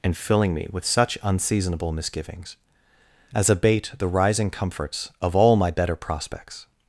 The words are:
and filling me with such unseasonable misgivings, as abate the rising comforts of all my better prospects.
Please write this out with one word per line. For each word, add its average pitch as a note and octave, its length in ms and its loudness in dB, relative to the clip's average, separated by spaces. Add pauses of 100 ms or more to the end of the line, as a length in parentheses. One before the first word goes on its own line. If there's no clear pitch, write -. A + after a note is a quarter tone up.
and F2+ 140 0
filling G#2 360 2
me - 180 -4
with F2+ 140 -6
such - 380 0
unseasonable F#2 680 0
misgivings, D#2 640 -8 (760)
as G#2 160 2
abate A2 480 2
the F#2+ 100 -2
rising G2 420 2
comforts - 600 -6 (100)
of F2+ 140 0
all A2+ 200 8
my F#2 140 2
better E2+ 260 0
prospects. - 680 -10 (240)